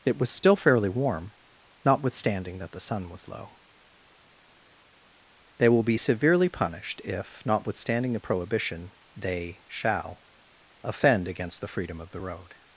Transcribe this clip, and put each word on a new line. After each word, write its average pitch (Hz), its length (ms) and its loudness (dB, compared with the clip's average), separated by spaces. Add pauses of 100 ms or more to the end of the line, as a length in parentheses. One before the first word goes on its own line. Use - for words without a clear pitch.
It 127 140 2
was 131 140 4
still 196 240 6
fairly 120 340 4
warm, 101 440 -2 (520)
notwithstanding 107 720 2
that 92 140 -10
the - 80 -12
sun 92 300 -2
was 87 180 -8
low. - 320 -16 (2000)
They 120 100 6
will 117 140 4
be 113 160 2
severely 151 500 4
punished - 560 -6
if, - 420 -8
notwithstanding 117 680 -2
the 110 80 -4
prohibition, 92 720 -4 (240)
they 90 500 -6
(shall) 87 560 -4 (600)
offend 113 420 2
against 90 320 -2
the 107 80 -4
freedom 87 320 -8
of 82 120 -14
the 87 100 -12
road. 90 340 -12 (220)